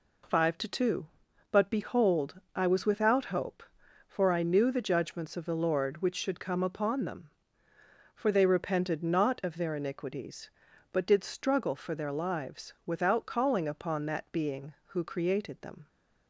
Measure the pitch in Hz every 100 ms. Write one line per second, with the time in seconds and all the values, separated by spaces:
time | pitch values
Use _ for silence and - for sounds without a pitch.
0 | _ _ - 170 160 165 - - 247 151
1 | 156 _ _ _ _ 202 190 214 - 247
2 | 208 170 143 - _ - 185 185 214 202
3 | 214 262 - 180 123 _ - _ _ _
4 | _ - 190 175 170 185 247 247 202 170
5 | 165 - 160 175 160 165 165 147 135 156
6 | 180 - - 180 - 180 185 185 214 269
7 | 165 92 - _ _ _ _ _ - _
8 | _ _ 220 196 190 180 - 185 185 156
9 | 170 175 226 254 180 160 165 151 143 139
10 | 139 139 - - - _ _ - _ 185
11 | 185 202 - - 269 277 180 139 - 156
12 | 147 143 180 170 131 - - - - 165
13 | 180 226 - 233 277 220 151 151 175 151
14 | 151 151 - 165 151 135 139 - _ 180
15 | 165 185 170 196 202 - - - 147 _
16 | _ _